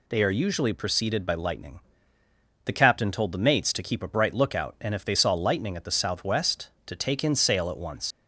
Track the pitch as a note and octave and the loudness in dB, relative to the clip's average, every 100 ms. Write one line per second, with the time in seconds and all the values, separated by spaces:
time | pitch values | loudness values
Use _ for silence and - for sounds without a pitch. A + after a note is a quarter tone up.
0 | _ A#2 G2+ G2+ G3 - B2 - - - | _ 2 2 2 0 0 0 0 -2 -2
1 | A2 G#2+ F2 E2+ E2+ C2 D2 F2+ _ _ | 0 -2 -2 -2 -2 -6 -10 -18 _ _
2 | _ _ _ _ _ _ - - C3+ - | _ _ _ _ _ _ -6 6 6 6
3 | G#2 F#2+ G#2 F2+ A#2+ C3 - - F2 B2 | -2 0 -2 2 2 2 0 -4 -4 -6
4 | F#2 A2 G#2+ A2 C#3 F2+ C#2+ - G#2+ G#2 | -2 0 0 2 0 0 -4 -6 -6 -4
5 | - G2 A2 F2+ F#2+ E3 G2+ F2 F2+ - | -2 2 2 2 2 0 -4 -8 -4 -2
6 | F#2+ F2 G2 A#2 E3+ - - _ - - | -2 -4 0 0 0 -4 -10 _ -14 -6
7 | - C#3 D#3 C#3 - G2 F2 D#2 E2+ C#2 | -4 -2 0 0 2 2 0 -4 -8 -8
8 | - - | -10 -10